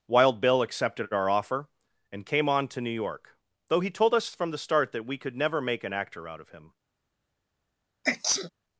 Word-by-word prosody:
Wild 125 -3 +6
Bill 130 0 +5
accepted 115 -3 -3
our 95 -1 +1
offer, 130 +8 -1 0.4
and 100 0 -11
came 145 +5 +2
on 140 -1 +2
to 125 - -8
New 120 -1 -3
York; 115 -1 -7 0.3
though 165 - +4
he 190 +2 -2
told 220 +5 +3
us 230 -2 +2
from 175 -2 -3
the 150 - -6
start 150 -2 +1
that 110 - -6
we 135 +3 -5
could 135 -2 -8
never 155 +3 0
make 120 -3 -2
an 95 - -5
actor 100 -4 -6
out 80 -1 -12
of - - -23
him. 80 -1 -22
130 Hz, 190 wpm, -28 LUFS, 105-150 Hz, 0.4 s, Wild